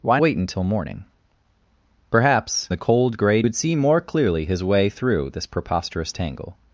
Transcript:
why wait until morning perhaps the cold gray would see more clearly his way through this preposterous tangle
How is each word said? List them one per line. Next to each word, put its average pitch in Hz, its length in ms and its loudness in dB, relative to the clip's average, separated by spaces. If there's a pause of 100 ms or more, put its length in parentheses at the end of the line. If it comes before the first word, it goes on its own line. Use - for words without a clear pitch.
why 117 180 2
wait 156 160 4
until 92 280 -2
morning 98 400 -4 (1040)
perhaps 123 600 2
the 87 80 -2
cold 120 400 0
gray 104 240 4
would 113 140 0
see 165 200 -2
more 151 260 2
clearly 101 440 0
his 90 200 -2
way 98 240 2
through 98 420 -2
this 80 160 -10
preposterous - 680 -6
tangle - 440 -8 (180)